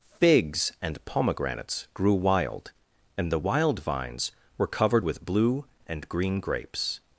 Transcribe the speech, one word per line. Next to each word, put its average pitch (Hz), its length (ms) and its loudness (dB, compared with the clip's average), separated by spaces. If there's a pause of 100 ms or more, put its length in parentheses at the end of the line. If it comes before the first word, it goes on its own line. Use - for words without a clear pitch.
(180)
Figs 120 520 4 (100)
and 78 240 -6
pomegranates 71 880 -4
grew 98 200 2
wild, 90 580 0 (460)
and 87 140 0
the 80 80 2
wild 117 440 0
vines 65 500 -6 (260)
were 123 100 2
covered 110 380 2
with 76 220 -2
blue 117 400 2 (220)
and 78 220 -8
green 95 300 0
grapes. - 640 -6 (180)